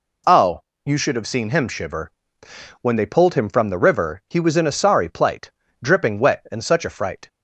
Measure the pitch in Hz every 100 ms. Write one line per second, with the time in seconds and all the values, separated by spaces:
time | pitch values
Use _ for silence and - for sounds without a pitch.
0 | _ _ 160 175 95 80 _ _ - 143
1 | - 120 101 131 107 160 113 - 82 80
2 | 82 _ _ _ - - - _ 123 113
3 | 101 - 180 147 107 123 107 90 160 127
4 | 82 76 _ 170 165 156 156 - 196 165
5 | 85 - 135 60 - _ _ _ 123 180
6 | 127 104 131 - - 110 - 165 - -
7 | 98 - - _